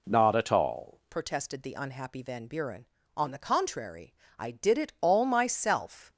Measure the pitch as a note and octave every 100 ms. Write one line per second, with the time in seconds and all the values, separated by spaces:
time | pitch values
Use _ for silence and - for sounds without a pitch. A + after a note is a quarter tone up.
0 | - A2+ A2 A2 - G2+ C#2 A#1+ - _
1 | _ E3 - D3 - C#3 C3+ - C3+ B2+
2 | C3 C3+ B2 B2 A#2 D#3 C#3 F#2 - _
3 | _ - D3 C3 - D4 F#4+ C#3+ G#2+ E2+
4 | E2 _ _ - A#2 A#2+ G3 B3 D4+ _
5 | E3 G3+ C4 A#3+ B3 - G#3+ D#3+ - -
6 | -